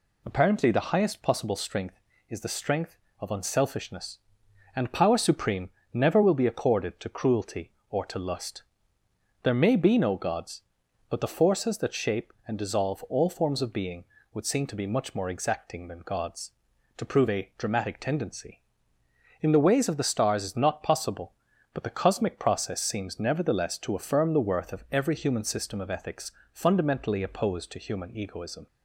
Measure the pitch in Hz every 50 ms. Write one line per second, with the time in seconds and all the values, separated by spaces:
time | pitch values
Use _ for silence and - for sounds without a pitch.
0 | _ _ _ _ _ - - - 143 190 214 - - 123 95 104 - - - 180
1 | 208 208 - - - - 123 - - 104 101 - - - - 104 92 90 _ _
2 | _ _ _ _ _ _ 117 107 - 113 - - - - 143 156 165 - _ _
3 | _ _ _ _ 110 98 104 98 92 - - 131 139 135 - 113 - - 95 90
4 | - - - _ _ _ _ _ _ _ _ - _ _ _ 135 127 - - -
5 | 175 202 247 220 - - 151 - - - 101 92 90 - _ _ _ _ - 120
6 | 135 156 - 220 208 196 165 131 127 117 - - - 135 113 98 87 90 - _
7 | - 107 _ - - 131 123 110 95 - - 90 82 _ _ _ _ _ - 98
8 | 92 - - 98 90 90 87 - - - _ - _ _ _ _ _ _ _ _
9 | _ _ _ _ _ _ _ _ - 131 123 120 151 214 262 202 156 196 233 240
10 | 156 107 95 87 - 90 82 85 87 - - - _ _ _ _ _ _ _ _
11 | _ _ 117 117 - - - - 160 175 127 - - - 208 - - - - -
12 | - 123 107 110 - _ _ _ _ - 110 101 104 95 107 104 98 95 98 -
13 | - - 123 131 165 180 - - 160 147 143 117 131 113 - 107 98 92 87 87
14 | - _ _ _ _ _ _ 110 104 - - 139 139 135 110 101 98 98 107 131
15 | - - _ 104 95 90 92 - - 113 107 - _ - - 85 87 87 85 85
16 | 87 - 98 90 85 82 - - - - _ _ _ _ _ _ _ _ _ -
17 | - - - 139 131 107 101 98 - _ _ - - 107 110 120 107 107 92 -
18 | - 131 143 151 117 90 - - - - - _ _ _ _ _ _ _ _ _
19 | _ _ _ _ _ _ _ _ - 156 156 151 143 175 233 277 240 - 165 139
20 | 135 - - - 117 104 104 104 101 95 - 117 131 151 - - - - 156 -
21 | - 123 98 - 87 - _ _ _ _ _ _ _ _ _ - - - - -
22 | - 180 196 - 226 185 - _ - 117 98 - - - 90 - - - - 104
23 | 95 92 - - 104 120 151 170 175 156 120 92 85 85 - - - - 107 92
24 | - - - 143 160 165 156 151 117 101 92 87 85 - - 107 - _ - 139
25 | 135 160 156 - - 143 127 113 107 - - 123 - - - 101 95 95 92 -
26 | - - - - - - _ _ _ _ _ - - 165 196 185 156 147 139 135
27 | - 110 104 98 95 92 - - 113 104 92 87 - - - 92 - - 110 95
28 | 90 87 120 107 104 - - 92 87 82 - - 92 _ _ _